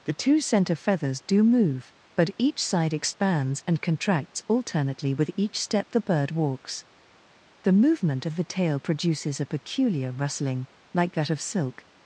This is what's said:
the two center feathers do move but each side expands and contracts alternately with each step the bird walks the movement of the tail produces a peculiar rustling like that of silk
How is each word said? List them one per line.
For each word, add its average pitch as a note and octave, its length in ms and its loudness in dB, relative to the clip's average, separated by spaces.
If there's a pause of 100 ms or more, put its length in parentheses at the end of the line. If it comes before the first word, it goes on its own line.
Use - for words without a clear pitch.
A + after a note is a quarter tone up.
the F3 80 -2
two D4 280 2
center F#3 340 2
feathers D3+ 460 -2
do G3+ 220 2
move G#3+ 500 2 (220)
but E3+ 240 4
each C4+ 200 0
side D#3+ 340 0
expands D3+ 720 0
and E3+ 140 2
contracts D#3+ 640 -2
alternately C#3+ 680 -2
with D3 220 0
each G3+ 220 -2
step - 340 -2
the A3+ 100 0
bird D3 300 0
walks D3+ 540 -4 (800)
the F#3+ 80 4
movement F#3+ 540 2
of D#3 100 -4
the F3+ 80 -2
tail E3 360 -2
produces D#3 600 -2
a C#3+ 60 -2
peculiar D#3 680 -2
rustling C3 540 -4 (280)
like F3 200 0
that D3+ 160 -2
of D#3 100 -2
silk - 460 -4 (200)